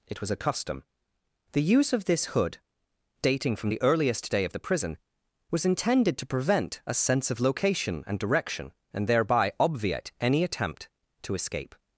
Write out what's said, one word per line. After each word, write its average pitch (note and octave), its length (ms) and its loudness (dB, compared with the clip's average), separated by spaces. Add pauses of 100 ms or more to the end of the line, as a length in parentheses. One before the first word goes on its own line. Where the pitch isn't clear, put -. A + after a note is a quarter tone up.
It - 140 -8
was G2+ 100 -2
a G2+ 40 2
custom. D#2 480 -4 (680)
The D3 80 2
use A#3 320 4
of G#3+ 120 -2
this E3+ 220 2
hood, F#2+ 300 0 (640)
dating C3+ 340 2
from G#2+ 140 -2
the G#2+ 140 0
earliest C#3 500 2
day G2 140 2
of F2+ 80 -4
the G2 60 -8
prison, F#2+ 380 -4 (540)
was E3+ 140 -2
intended G3 520 2
to - 80 -10
prevent C3+ 600 0
a - 80 -4
sense C3 380 0
of A#2+ 100 -4
location C3 640 0
and G2+ 120 -2
direction G2+ 520 -4 (220)
and G#2 140 -2
thereby A2+ 520 2
obviate G#2+ 520 0 (100)
any C3+ 220 2
attempt - 460 -4 (340)
to G2 120 -4
escape. - 400 -8 (220)